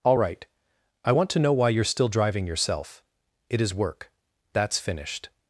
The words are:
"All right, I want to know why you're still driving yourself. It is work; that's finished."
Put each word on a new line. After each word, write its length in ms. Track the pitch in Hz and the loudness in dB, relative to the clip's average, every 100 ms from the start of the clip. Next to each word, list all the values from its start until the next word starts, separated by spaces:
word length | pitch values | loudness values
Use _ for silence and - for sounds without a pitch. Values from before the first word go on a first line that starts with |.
"All 140 | 123 127 | 4 4
right, 300 | 95 - - _ _ _ _ _ | 2 -4 -18 _ _ _ _ _
I 80 | - | 2
want 200 | 135 190 | 2 2
to 80 | 170 | 2
know 120 | 147 | 2
why 180 | 135 120 | 4 2
you're 140 | 113 | 2
still 240 | 110 - 123 | 0 0 0
driving 380 | 107 107 101 90 | 2 0 -2 -4
yourself. 560 | 82 - 78 - - _ _ _ _ _ | -4 -2 -4 -6 -18 _ _ _ _ _
It 120 | 113 | -2
is 120 | 110 | -2
work; 380 | 92 95 - - _ _ _ _ | -2 -4 -4 -20 _ _ _ _
that's 260 | 107 104 - | -2 -2 -4
finished." 520 | - 82 71 - - _ | -6 -8 -8 -12 -14 _